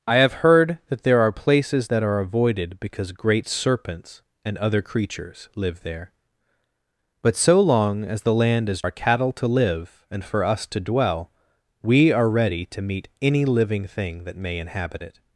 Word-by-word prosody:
I 115 - +2
have 130 0 +5
heard 165 0 +6
that 135 -5 -6
there 125 -2 +5
are 110 -1 +4
places 140 +1 +1
that 110 -1 0
are 100 -1 0
avoided 95 -3 -2
because 100 -2 -8
great 110 +4 -1
serpents 115 -10 -3 0.2
and 105 -2 -5
other 105 0 0
creatures 105 +1 -7
live 90 -3 -5
there, 85 +3 -10 1.1
but 115 - +2
so 170 +3 +6
long 105 - +2
as 110 0 -6
the 115 - +1
land 115 -1 +1
is 95 -3 -4
our 90 - -3
cattle 130 +2 0
to 125 - -3
live 100 -9 -2
and 100 -2 -8
for - - -2
us - - -2
to - - -5
dwell 90 -6 -1 0.5
we 140 +8 +6
are 115 -2 +2
ready 105 -7 0
to 100 - -13
meet 95 -1 -6
any 140 +1 +2
living 110 -6 0
thing 85 -4 -8
that 90 0 -12
may 90 -2 -6
inhabit 85 +1 -8
it." - - -16
110 Hz, 180 wpm, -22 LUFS, 95-125 Hz, 1.1 s, heard